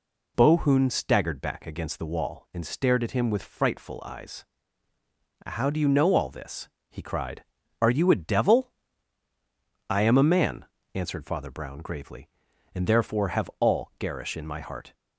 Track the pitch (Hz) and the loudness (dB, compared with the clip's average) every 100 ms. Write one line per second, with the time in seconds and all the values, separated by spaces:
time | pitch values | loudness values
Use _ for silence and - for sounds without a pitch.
0 | _ _ _ - 123 165 147 135 131 - | _ _ _ 6 6 6 4 4 2 -2
1 | - 113 80 71 78 - 82 78 80 - | 2 2 2 -4 -6 -8 -10 -6 -6 -6
2 | 78 82 76 78 _ 87 82 - 127 123 | -4 -4 -4 -8 _ -10 -8 -2 0 0
3 | 113 123 120 104 - - 131 - - 67 | 0 -2 0 -2 -6 -4 -2 -2 -10 -12
4 | - 53 53 - _ _ _ _ _ _ | -10 -12 -14 -18 _ _ _ _ _ _
5 | _ _ _ _ - 107 135 151 147 139 | _ _ _ _ -10 -4 -2 0 2 4
6 | 165 156 69 67 - - - _ _ - | 4 2 0 -8 -12 -14 -16 _ _ -14
7 | - 80 64 - _ _ _ _ 113 127 | -6 -4 -4 -10 _ _ _ _ 2 4
8 | 180 123 80 101 131 247 - _ _ _ | 2 2 2 0 4 4 2 _ _ _
9 | _ _ _ _ _ _ _ _ - 98 | _ _ _ _ _ _ _ _ -4 2
10 | 107 127 151 180 107 58 - _ _ 95 | 4 6 6 4 2 -2 -14 _ _ -6
11 | 90 82 71 80 69 69 71 69 82 78 | -4 -6 -6 -6 -6 -8 -10 -10 -8 -10
12 | 71 62 - _ _ _ _ 95 90 113 | -10 -16 -18 _ _ _ _ -4 2 2
13 | 110 107 98 110 95 _ 117 82 65 _ | 2 -2 0 -2 -4 _ 0 0 -4 _
14 | 92 69 - 80 76 76 76 62 - _ | -6 -6 -8 -8 -6 -8 -8 -12 -12 _
15 | _ | _